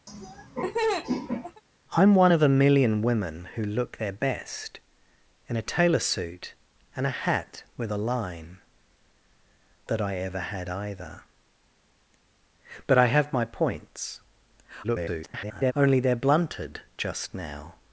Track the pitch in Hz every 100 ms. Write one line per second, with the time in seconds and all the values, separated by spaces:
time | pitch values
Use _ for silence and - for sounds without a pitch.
0 | - - 762 807 - 508 370 466 440 381
1 | - 247 - 233 349 - _ _ _ -
2 | 202 196 180 170 147 135 139 139 120 107
3 | 117 117 90 80 90 - 104 107 123 -
4 | 104 98 135 95 - - - - _ _
5 | _ _ _ _ - 117 - - 170 147
6 | - - 87 90 - - _ _ _ -
7 | 135 127 - 117 - - - - 113 104
8 | 110 123 95 82 80 90 _ _ _ _
9 | _ _ _ _ _ _ _ _ - 110
10 | 101 95 92 92 90 101 90 92 104 95
11 | 85 80 _ _ _ _ _ _ _ _
12 | _ _ _ _ _ _ - - - 127
13 | 123 147 143 127 117 - 151 78 - -
14 | - - _ _ _ _ _ - 113 117
15 | 85 82 - - 104 - 131 143 139 131
16 | 127 120 131 156 165 - 73 76 - -
17 | 98 85 - 95 80 73 78 - _